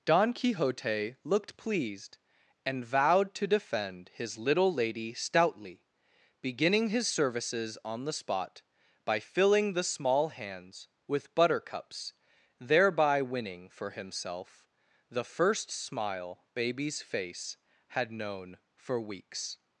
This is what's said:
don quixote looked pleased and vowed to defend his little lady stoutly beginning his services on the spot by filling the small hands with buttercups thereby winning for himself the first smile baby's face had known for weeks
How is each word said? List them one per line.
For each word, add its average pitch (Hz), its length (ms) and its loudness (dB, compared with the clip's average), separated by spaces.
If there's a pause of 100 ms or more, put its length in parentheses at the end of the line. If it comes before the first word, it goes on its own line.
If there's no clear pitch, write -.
don 196 300 6
quixote 131 880 0
looked 196 340 -2
pleased 127 600 -4 (480)
and 131 180 -2
vowed 147 520 4
to 208 100 -2
defend 104 680 -2
his 110 240 -6
little 151 360 4
lady 113 400 -2
stoutly 101 720 0 (560)
beginning 165 480 2
his 220 180 -2
services 117 760 -2
on 113 200 -6
the 156 80 -4
spot - 500 -6 (420)
by 110 140 2
filling 202 540 2
the 175 100 -2
small 143 460 0
hands 95 580 -12 (200)
with 139 280 -4
buttercups - 800 2 (460)
thereby 151 640 4
winning 104 480 -6
for 101 220 -8
himself 95 760 -10 (420)
the 120 140 -2
first 190 460 0
smile 95 760 -6 (100)
baby's 123 480 -4
face - 540 -6 (320)
had 123 220 -4
known 98 460 -8 (160)
for - 260 -4
weeks - 600 -10 (220)